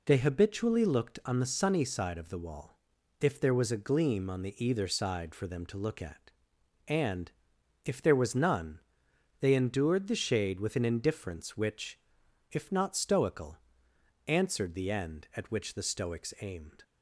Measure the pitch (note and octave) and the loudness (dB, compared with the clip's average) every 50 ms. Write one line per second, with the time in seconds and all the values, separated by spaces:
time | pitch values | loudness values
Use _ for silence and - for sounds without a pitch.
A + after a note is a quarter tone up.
0 | _ - C#3+ C3 A#2+ D3 C3+ B2+ G#3 G#3 - - A#3 A#3 A3+ A#3 A3+ G3 C#3 A#2+ | _ 4 4 4 4 2 4 4 4 4 4 -2 0 2 2 4 4 4 4 2
1 | A2+ - _ - _ - B2+ B2 B2+ B2+ - - - G3 F#3+ F3 C3+ - - - | 0 -2 _ -12 _ -2 0 0 0 0 -2 0 2 2 2 2 0 0 -2 -4
2 | G2 F2+ E2+ E2 E2 - - F2 E2+ E2 D2+ D2 - - _ _ _ _ _ _ | -4 -4 -4 -8 -8 -8 -8 -8 -8 -8 -12 -14 -16 -20 _ _ _ _ _ _
3 | _ _ _ _ - C#3+ C#3 - - C3+ B2+ B2 B2 A2 A#2 G#2+ G2+ - C3+ D#3 | _ _ _ _ 0 0 2 4 2 4 4 4 4 2 0 -4 0 0 2 2
4 | E3 D3 A2+ G2 F#2+ F#2+ F#2 F#2 F#2 G2 - - A#2+ A#2+ B2+ G#2+ G2 F2+ - - | 4 2 2 0 -2 -4 -4 -4 -6 -6 -4 -2 0 0 2 0 0 -2 0 -2
5 | A2 F#2+ F#2 F2 E2+ D#2+ - - G2+ F2 F2+ E2+ E2+ - - G2 G2+ G#2+ - - | 0 -2 -2 -2 -4 -8 -8 -8 -8 -6 -6 -8 -8 -8 -8 -6 -6 -6 -6 -6
6 | F2+ D2+ C#2+ - _ - _ _ _ _ _ _ _ _ _ _ _ - D3 D#3+ | -12 -12 -12 -18 _ -20 _ _ _ _ _ _ _ _ _ _ _ -4 -2 -2
7 | D3+ A2 F#2 F2+ E2+ - _ _ _ _ _ _ _ _ _ _ _ - A#2+ - | 0 -2 -2 -4 -8 -10 _ _ _ _ _ _ _ _ _ _ _ -8 -8 0
8 | - E3 D3 C3 B2+ A2 - B2+ D3+ F#3 D3+ F#2 D#2+ D#2 D#2 - _ _ _ _ | 4 4 6 6 4 2 2 2 2 2 2 0 -4 -8 -12 -16 _ _ _ _
9 | _ _ _ _ _ _ _ _ - C3+ C3+ C3 B2+ A#2+ A#2 C3+ C#3 D#3 F3+ G3 | _ _ _ _ _ _ _ _ 4 4 6 6 4 2 2 2 2 4 2 2
10 | G3 G3 A#3+ - - - B2+ A2 G2+ F#2+ F#2+ F#2 G#2 A2 - C3 A#2+ A#2 A#2 A#2 | 0 -2 -2 -2 0 2 2 2 2 0 -2 -2 -4 -2 0 0 2 2 0 2
11 | A#2 - - - - F#2 E2+ D#2+ - - - - G#2+ G#2+ - - - - - _ | 0 0 -2 -2 -8 -10 -10 -8 -10 -12 -4 -2 -2 -2 -2 -6 -12 -12 -14 _
12 | _ _ _ _ _ _ _ _ _ _ - D3+ - - G3 F#3 G3 F#3+ - - | _ _ _ _ _ _ _ _ _ _ -8 -8 -6 -2 0 0 0 0 -2 -6
13 | - - G3+ F#3 C3 F#2 - - E2 D2 D#2 - _ _ _ _ _ _ _ _ | 0 2 4 4 4 2 -2 -6 -12 -12 -14 -18 _ _ _ _ _ _ _ _
14 | _ _ _ _ _ - D3+ F3 F#3 F#3 - - G2+ F2+ E2+ G2 F#2 F#2+ G#2+ G#2 | _ _ _ _ _ 0 2 2 2 0 0 -4 -4 -4 -2 -4 -2 -2 -2 -2
15 | F2 D#2+ D#2 D2+ - _ - - - - A2 G#2 - - - G#2 - - - - | -4 -6 -8 -12 -16 _ -12 -12 -6 -4 -4 -4 -4 -6 -10 -6 -6 -6 -4 -4
16 | G2 F2 E2+ D#2 - - - - A2 G2 F#2 E2+ D2+ D2+ - - - _ _ _ | -4 -4 -6 -8 -10 -12 -12 -10 -10 -10 -10 -10 -12 -16 -20 -20 -20 _ _ _